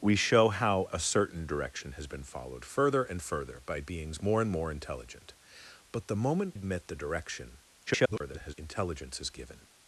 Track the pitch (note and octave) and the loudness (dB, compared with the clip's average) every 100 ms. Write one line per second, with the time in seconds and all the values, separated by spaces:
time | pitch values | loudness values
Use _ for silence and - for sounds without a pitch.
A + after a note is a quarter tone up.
0 | G#2 G2+ - A#2 A2 G2 A2+ F#2+ F#2 F#2 | 6 6 8 8 8 6 4 4 2 0
1 | - G#2+ G#2 E2+ D#2 D2 C2 - D2 C2+ | 2 4 2 -2 -2 -2 -2 -6 -10 -10
2 | D2 C#2 C2+ C2+ B1+ B1+ - - C#3 C3+ | -10 -10 -10 -10 -10 -12 -4 2 4 4
3 | B2 F2+ - D#2 B1+ - - D2+ D2 E2+ | 0 -4 -4 -4 -4 -10 -6 -6 -4 -8
4 | D#2 D#2 G2 A2 A2 E2+ D#2+ D2 - C2 | -6 -2 2 4 4 0 -2 -4 -6 -8
5 | - - - - - - - - - A#2 | -10 -16 -18 -20 -20 -20 -20 -20 -8 -8
6 | - G#2 B2+ E3+ G3 G#2 F#2+ F2+ - C#2+ | -2 0 2 2 -2 -4 -2 -2 -4 -8
7 | D2 E2 - - A#1+ - - - - - | -4 -4 -4 -10 -12 -16 -20 -14 -2 2
8 | C3 - - C#2+ - D2 D#2 - F2+ D2 | 4 2 -4 -8 -10 -12 -8 -2 -2 -4
9 | C2 - C#2 - - - - - | -8 -8 -8 -10 -14 -16 -20 -20